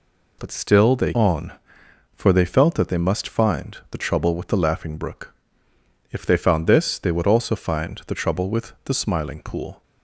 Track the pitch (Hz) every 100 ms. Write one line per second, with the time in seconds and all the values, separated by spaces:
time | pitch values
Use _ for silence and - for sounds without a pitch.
0 | _ _ _ _ 95 - - 101 110 127
1 | 82 117 104 78 - - _ - - _
2 | _ _ 101 90 90 - 160 - 87 87
3 | 87 104 - - 110 76 87 - - -
4 | - 82 85 85 - 101 80 80 80 78
5 | 78 - - _ _ _ _ _ _ _
6 | _ - - 90 95 80 82 127 - -
7 | 90 85 98 113 - 101 - 78 82 -
8 | - 95 - 80 95 113 - - - 135
9 | - 85 73 76 - 82 64 - _ _